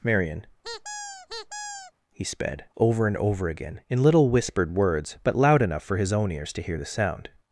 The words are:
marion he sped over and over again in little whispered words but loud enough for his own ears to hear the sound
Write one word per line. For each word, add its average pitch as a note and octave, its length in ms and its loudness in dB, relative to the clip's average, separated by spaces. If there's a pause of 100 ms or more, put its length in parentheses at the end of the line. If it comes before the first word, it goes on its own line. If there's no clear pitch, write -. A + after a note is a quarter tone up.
marion F#2+ 440 0 (1600)
he - 120 -10
sped - 420 -8 (100)
over A2+ 300 2
and G#2 100 0
over F#2+ 320 0
again D#2 400 -8
in B2+ 140 0
little D3+ 260 6
whispered G2 480 0
words E2+ 480 0
but A#2+ 120 2
loud C#3 260 6
enough D#2+ 200 0
for G2 140 -2
his G2 160 0
own G#2+ 180 0
ears D2+ 220 -6
to - 100 -8
hear E2 160 -4
the D#2+ 100 -6
sound F#2+ 420 -4 (240)